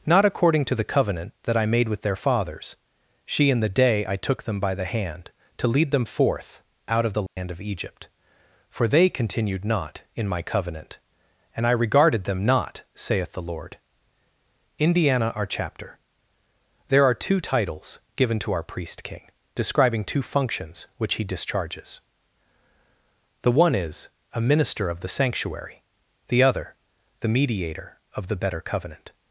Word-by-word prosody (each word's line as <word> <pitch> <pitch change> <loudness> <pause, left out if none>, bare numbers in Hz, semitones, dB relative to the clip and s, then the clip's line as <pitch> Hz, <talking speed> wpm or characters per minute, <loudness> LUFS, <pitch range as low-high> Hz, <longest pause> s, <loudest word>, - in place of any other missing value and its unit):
Not 185 +6 +7
according 165 -7 +4
to - - 0
the 110 - 0
covenant 100 -11 -1
that 115 -1 +1
I 110 - +2
made 120 +2 +2
with 105 -2 -3
their 100 -2 -1
fathers; - - -2 0.5
she 145 -1 +3
In 125 -3 +3
the 110 -1 +1
day 110 0 +3
I 95 - -1
took 130 +7 -2
them 105 -3 -4
by 95 -1 -1
the 95 0 -4
hand 90 -4 -5 0.3
to - - 0
lead 140 +5 +2
them 135 -5 +2
forth - - -1 0.3
out 115 0 +2
of 110 - -1
the 105 +1 -1
land 90 -1 -8
of 90 - -10
Egypt; 100 -4 -8 0.6
For 115 - 0
they 165 +9 +6
continued 105 - -2
not 95 -9 -3
In 110 - -3
my 90 -3 -2
covenant, 85 -2 -5 0.6
And 115 +1 0
I - - +4
regarded 120 - +4
them 95 +1 -2
not, 130 +2 +1
saith 95 -3 0
the 95 - -6
Lord, 85 -1 -9 1.0
Indiana 145 -8 +3
our 105 -1 -2
chapter - - -6 0.9
there 140 +1 +7
are 130 - +5
two 195 +9 +1
titles 105 - -2 0.2
given 115 -4 +2
to - - -2
our 85 - -2
Priest 85 -2 -7
King, - - -10 0.3
describing 115 -4 +3
two 140 - 0
functions 115 - -2
which - - 0
He - - -3
discharges. - - -2 1.4
The 125 - +4
one 165 +7 +5
is, 85 -6 -2 0.3
a - - -3
Minister 120 - +3
of 85 0 -6
the 95 - -4
sanctuary, 130 +4 0 0.5
the 125 +1 +5
other, 135 -1 +2 0.4
the - - -3
Mediator 110 - -1 0.2
of 95 - -7
the 105 - -2
better 90 -3 -3
covenant. - - -7
110 Hz, 165 wpm, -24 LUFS, 95-130 Hz, 1.4 s, Not